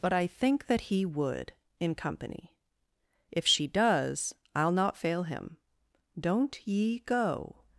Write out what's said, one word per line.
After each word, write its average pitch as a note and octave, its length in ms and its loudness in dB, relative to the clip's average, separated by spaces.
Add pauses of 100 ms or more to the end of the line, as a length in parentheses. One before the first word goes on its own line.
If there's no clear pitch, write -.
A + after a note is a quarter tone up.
But F3+ 100 0
I F3+ 160 2
think C4+ 380 0
that A#3 160 2
he F#3+ 240 0
would, D3 480 -4 (260)
in E3 160 0
company. - 600 -10 (760)
If - 140 -2
she - 220 2
does, D3+ 640 2 (220)
I'll D#3 160 2
not F#3+ 260 2
fail E3+ 260 -2
him." D#3 340 -8 (640)
"Don't G#3+ 460 0
ye A3 340 0
go. - 640 -2 (140)